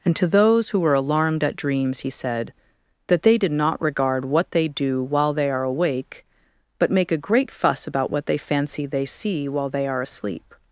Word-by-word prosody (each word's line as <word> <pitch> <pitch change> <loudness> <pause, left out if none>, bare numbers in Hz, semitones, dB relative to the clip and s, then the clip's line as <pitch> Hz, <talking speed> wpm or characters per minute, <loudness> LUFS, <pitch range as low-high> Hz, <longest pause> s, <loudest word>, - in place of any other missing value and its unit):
And 170 -3 +2
to 180 - +2
those 220 +5 +5
who 200 - +1
were 155 -5 +3
alarmed 155 +3 +1
at 145 - 0
dreams 135 -2 -2
he 135 - -5
said, 120 -3 -5 0.6
that 175 -2 +3
they 225 +1 +7
did 195 -8 0
not 150 +2 0
regard 135 -4 0
what 155 +6 0
they 160 -1 +2
do 135 -3 -2
while 145 +3 +1
they 145 -2 0
are 130 -1 -2
awake, 130 0 -2 0.5
but - - +2
make 185 -3 +2
a 165 - +2
great 230 - +1
fuss - - -1
about 135 -1 -1
what 145 0 -3
they - - 0
fancy 145 0 -2
they 135 -1 -2
see 155 -3 -3
while 140 -1 -3
they 140 0 -2
are 130 -1 -2
asleep. 105 -9 -6
145 Hz, 205 wpm, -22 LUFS, 135-165 Hz, 0.6 s, they